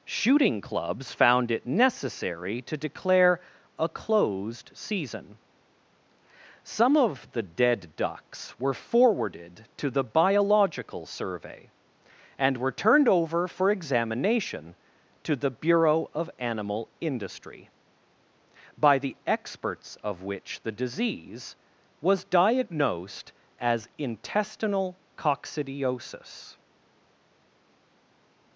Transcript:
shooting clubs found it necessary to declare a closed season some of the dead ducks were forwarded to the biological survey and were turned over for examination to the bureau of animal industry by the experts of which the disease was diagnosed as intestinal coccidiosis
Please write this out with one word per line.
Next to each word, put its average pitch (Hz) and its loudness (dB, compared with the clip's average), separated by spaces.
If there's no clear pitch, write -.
shooting 226 2
clubs 92 -4
found 123 4
it 113 -2
necessary 120 -2
to 151 -8
declare 180 2
a 160 0
closed 117 -2
season 110 -8
some 262 2
of 208 0
the 117 -2
dead 98 0
ducks - -6
were 131 0
forwarded 107 0
to 143 -2
the 131 0
biological 190 2
survey 92 -8
and 131 2
were 127 0
turned 262 4
over 170 2
for 190 0
examination 127 -2
to 151 0
the 131 -2
bureau 165 2
of 160 -4
animal 110 -4
industry 107 -8
by 143 6
the 131 -6
experts - -4
of 95 -6
which 98 -8
the 113 -4
disease 120 -6
was 185 0
diagnosed 165 0
as 120 0
intestinal 190 -4
coccidiosis - -4